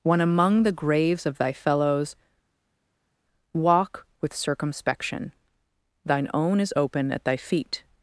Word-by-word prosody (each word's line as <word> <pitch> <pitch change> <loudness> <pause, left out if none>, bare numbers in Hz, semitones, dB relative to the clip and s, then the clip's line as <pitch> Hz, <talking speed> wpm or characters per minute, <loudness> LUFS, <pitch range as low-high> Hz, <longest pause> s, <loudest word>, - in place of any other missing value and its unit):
When 170 +1 +4
among 175 +6 +4
the 215 - +3
graves 160 +1 +1
of 140 -2 -4
thy 130 -1 0
fellows, 145 0 0 1.4
walk 175 +3 +2 0.2
with 155 - -3
circumspection; 145 0 -3 0.7
thine 140 -1 0
own 175 +7 +2
is 200 - -1
open 140 -1 0
at - - -5
thy 130 0 +1
feet. - - -4
150 Hz, 125 wpm, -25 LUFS, 145-175 Hz, 1.4 s, When